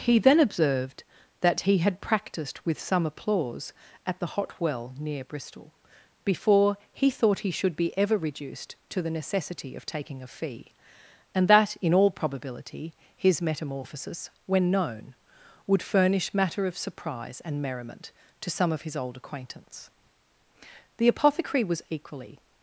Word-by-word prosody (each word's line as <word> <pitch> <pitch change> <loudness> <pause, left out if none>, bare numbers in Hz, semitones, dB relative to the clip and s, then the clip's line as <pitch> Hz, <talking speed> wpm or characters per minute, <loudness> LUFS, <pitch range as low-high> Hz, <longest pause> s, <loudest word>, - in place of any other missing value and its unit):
He 240 -1 +5
then 265 +7 +8
observed, 140 - +2 0.4
that 175 -1 +4
he 195 0 +4
had 190 +2 +1
practised 200 -9 -2
with 160 -3 -1
some 180 -2 +1
applause 155 - -2 0.3
at 185 0 -3
the 175 - -4
hot 200 - -4
well 130 -7 -3
near 150 -3 -5
Bristol, 145 +1 -12 0.5
before 200 +1 +4
he 275 - +3
thought 220 -6 +2
he 195 - -2
should 180 0 0
be 170 +1 -1
ever 205 +2 +4
reduced 150 -7 -6
to 185 - -2
the 165 - -3
necessity 160 -3 -4
of - - -13
taking 145 -3 -7
a 130 - -12
fee, - - -9 0.6
and 185 -1 +3
that, 210 0 +8
in 175 -2 +2
all 200 +1 +7
probability, 145 +1 -7 0.2
his 185 -4 +3
metamorphosis, 150 -1 -5 0.2
when 190 -1 +3
known, 130 - -2 0.5
would 195 0 +3
furnish 190 0 +2
matter 195 0 +1
of 180 -1 -3
surprise 145 -10 -7
and 145 -3 -5
merriment 125 -3 -7 0.3
to 185 -4 -4
some 170 -1 +1
of 155 - -4
his 155 -2 -7
old 125 -3 -5
acquaintance. 130 0 -12 1.1
The 235 +1 +5
apothecary 290 -1 +3
was 170 -4 -2
equally 145 -4 -10
170 Hz, 150 wpm, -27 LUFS, 145-195 Hz, 1.1 s, then